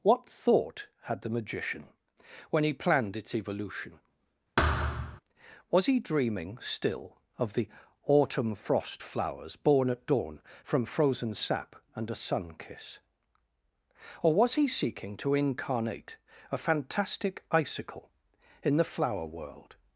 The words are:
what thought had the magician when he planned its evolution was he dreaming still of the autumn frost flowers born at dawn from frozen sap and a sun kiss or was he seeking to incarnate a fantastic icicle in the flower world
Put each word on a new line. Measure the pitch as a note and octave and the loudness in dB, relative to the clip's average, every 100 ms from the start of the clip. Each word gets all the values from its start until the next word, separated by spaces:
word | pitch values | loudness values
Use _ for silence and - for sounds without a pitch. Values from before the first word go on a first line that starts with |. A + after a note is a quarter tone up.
what | F#3+ A#3+ | 6 4
thought | - - - G3 D2+ - - _ | 2 0 4 4 2 -10 -16 _
had | - G#2+ | -6 -4
the | G#2+ | -2
magician | A#2 G#2 F#2 - D#2 D2 _ _ _ - - - | -4 -4 -6 -4 -6 -10 _ _ _ -20 -20 -2
when | D#3 | 0
he | D3+ | 0
planned | C3+ F3+ D3 G#2 | 0 4 4 2
its | G#2+ - | -6 -4
evolution | A2+ G2+ G2+ G#2 - - D#2+ _ _ _ _ _ - - - - - - - _ _ - - _ | -4 -2 -4 -6 -8 -10 -16 _ _ _ _ _ 2 2 2 0 -4 -8 -12 _ _ -20 -20 _
was | F3+ G3 | 2 4
he | B3+ | 0
dreaming | - D#3 B2 G2+ E2 B2 | 2 0 0 -2 -6 -10
still | - - C3 C2+ C#2+ _ _ - | -8 -2 -2 -2 -10 _ _ -4
of | A2+ | -2
the | B2 G#2+ - - _ | -2 -4 -8 -20 _
autumn | - D3 C3 - A2+ | 4 4 4 0 -2
frost | G#2 - B2 - - | -4 0 0 0 -12
flowers | - B2 E2+ C#2+ D2+ - | -8 -4 -4 -6 -12 0
born | D3+ C#3 B2+ | 4 4 4
at | B2 - | -2 0
dawn | C3 D#2 D#2 - - | 0 0 -10 -18 -20
from | - C#3 A2+ | 0 0 0
frozen | - C#3+ B2 A#2 G#2+ | 2 2 2 -2 -4
sap | - G#2+ - - _ | -2 -4 -4 -20 _
and | - A2 | -8 -6
a | A2 | -4
sun | - B2+ F2 | -2 -2 -2
kiss | E2 - E2 - - _ _ _ _ _ _ _ _ _ _ - - | -12 -16 -14 -16 -18 _ _ _ _ _ _ _ _ _ _ -20 0
or | E3 | 2
was | D#3+ A#3+ | 4 4
he | - C#4 | 4 2
seeking | - B2+ - G2 G2+ | 2 -2 -4 -10 -4
to | C#3 | 0
incarnate | C#3+ C#3+ B2+ - B2 A2+ D2+ - - _ - - | 2 2 -2 -2 0 0 -4 -10 -20 _ -20 -8
a | C3+ | -4
fantastic | - D3+ C3 - G3 - G3 - _ | 0 0 0 -2 -2 -2 -4 -6 _
icicle | D#3+ C#3 - - - - _ _ _ _ _ | 0 2 -8 -10 -14 -16 _ _ _ _ _
in | D3+ D3 | 0 2
the | D#3+ | 2
flower | - C#3 G2 D#2+ | 0 -2 -2 -6
world | E2 D2 C#2+ - - _ | -8 -10 -12 -20 -20 _